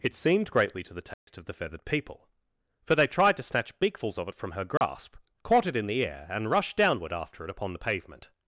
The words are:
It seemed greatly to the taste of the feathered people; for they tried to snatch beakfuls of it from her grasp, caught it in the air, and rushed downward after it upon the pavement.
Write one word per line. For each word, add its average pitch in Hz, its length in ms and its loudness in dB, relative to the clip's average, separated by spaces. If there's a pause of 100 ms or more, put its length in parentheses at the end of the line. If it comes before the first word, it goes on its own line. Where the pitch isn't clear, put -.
It - 140 -2
seemed 196 340 2
greatly 101 340 2
to - 100 -14
the 87 80 -8
taste - 360 -16
of 87 80 -14
the - 80 -10
feathered 80 320 -10
people; - 420 -6 (560)
for 160 120 4
they 147 120 6
tried 196 300 4
to - 60 -6
snatch - 360 -4
beakfuls 127 380 -2
of 90 120 -4
it 95 80 -10
from 95 180 -8
her 95 120 -4
grasp, 85 520 -4 (260)
caught 233 240 4
it 143 100 -4
in 107 100 0
the 117 180 0
air, 71 240 -8
and 107 220 -4
rushed 185 260 0
downward 120 360 2
after 82 320 -8
it 82 60 -6
upon 95 240 -6
the 85 60 -8
pavement. 90 520 -6 (180)